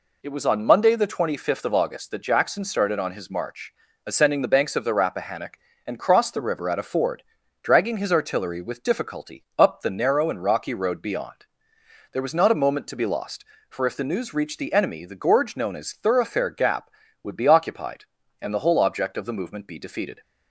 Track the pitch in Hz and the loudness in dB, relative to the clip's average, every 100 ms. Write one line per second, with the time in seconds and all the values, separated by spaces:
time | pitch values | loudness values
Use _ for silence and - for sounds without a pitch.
0 | _ _ 143 139 131 107 113 185 226 226 | _ _ -8 -2 0 2 4 6 6 2
1 | 208 - 160 143 - 135 120 101 82 - | -2 -2 -2 -2 -2 -2 2 2 0 -4
2 | - 104 - 117 - - 196 - 101 101 | -10 -8 0 2 2 -4 -4 0 0 0
3 | 92 107 90 95 76 - - _ _ _ | -4 -8 -6 -6 -6 -10 -20 _ _ _
4 | - - 147 143 123 135 151 139 113 104 | -8 2 2 2 2 2 2 -2 0 2
5 | 92 95 85 87 87 - _ _ - 117 | 2 -2 -8 -10 -10 -14 _ _ -12 -6
6 | - 185 233 143 120 90 90 87 - 170 | 4 4 4 -4 -4 -2 -2 -4 -2 -2
7 | 110 64 _ _ _ _ - 139 202 220 | -2 -4 _ _ _ _ 4 4 4 -4
8 | 196 170 147 127 90 87 92 - - 233 | 0 0 2 -2 -2 -6 -8 -6 -2 -2
9 | - 85 - - _ - 190 - 110 95 | -2 -8 -14 -20 _ 4 4 4 -6 -2
10 | 127 143 160 104 92 113 - 110 92 87 | 0 2 0 -2 0 0 0 -4 -2 -2
11 | 104 92 65 - - _ _ _ _ - | -4 -6 -6 -14 -20 _ _ _ _ -20
12 | _ 131 131 160 185 151 139 143 - 120 | _ -6 -4 2 2 4 2 0 -8 -4
13 | 110 76 - - - _ _ - 127 - | -2 -2 -6 -16 -18 _ _ -4 -2 -2
14 | 135 196 247 151 151 - 139 196 170 80 | -4 -4 -4 -4 -4 -6 0 0 0 -6
15 | 90 95 160 226 247 131 110 85 73 - | -12 -4 2 2 2 -4 -4 -4 -10 -4
16 | 208 254 226 135 95 - 123 71 _ _ | 0 2 0 -2 -2 0 0 0 _ _
17 | _ _ 104 95 127 160 135 - 67 - | _ _ -10 0 6 6 4 -8 -10 -10
18 | - _ _ _ 104 104 156 160 95 90 | -20 _ _ _ -4 0 2 4 2 0
19 | 95 - 104 107 87 104 101 82 117 - | -4 -4 -6 -6 -8 -10 -12 -12 -10 -8
20 | 82 - _ _ _ | -8 -10 _ _ _